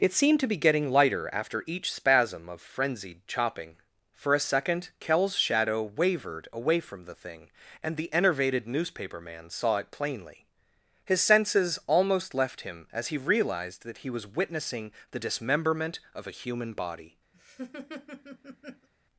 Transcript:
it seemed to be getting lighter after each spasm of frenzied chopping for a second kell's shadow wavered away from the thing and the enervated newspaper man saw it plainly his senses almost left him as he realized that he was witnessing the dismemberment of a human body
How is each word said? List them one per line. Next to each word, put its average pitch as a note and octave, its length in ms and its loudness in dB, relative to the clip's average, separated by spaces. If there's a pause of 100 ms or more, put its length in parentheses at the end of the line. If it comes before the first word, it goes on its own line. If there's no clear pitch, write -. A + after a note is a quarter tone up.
it F3+ 120 4
seemed D4 260 6
to C4+ 80 2
be G#3+ 100 0
getting D3+ 320 4
lighter B2 420 4
after G#2+ 340 -4
each E3+ 260 -6
spasm A2 560 2
of F2 140 -10
frenzied G2 680 -6
chopping E2+ 480 -4 (380)
for C#3+ 200 2
a D3 60 4
second E3+ 600 0
kell's F#3 360 2
shadow A2 480 2
wavered G#2+ 720 -2
away D3+ 260 2
from F#2 240 -10
the F2 100 -12
thing E2 360 -14 (340)
and D#3+ 140 -4
the E3 160 -4
enervated C3+ 520 2
newspaper A#2 540 -4
man E2 300 -12
saw A2 260 0
it G2+ 160 -4
plainly A2 540 -8 (580)
his F#3 180 2
senses G#3 680 4
almost F#3 480 2
left C3 260 0
him E2+ 300 -10
as B2 160 -4
he D3+ 100 -4
realized B2+ 680 0
that A2+ 140 -10
he C3 120 -6
was G#2+ 160 -4
witnessing C3 640 -4 (180)
the B2 100 -6
dismemberment D#3 840 -2 (120)
of G2 140 -8
a F#2+ 100 -10
human A#2+ 360 -6
body E2+ 420 -6 (2000)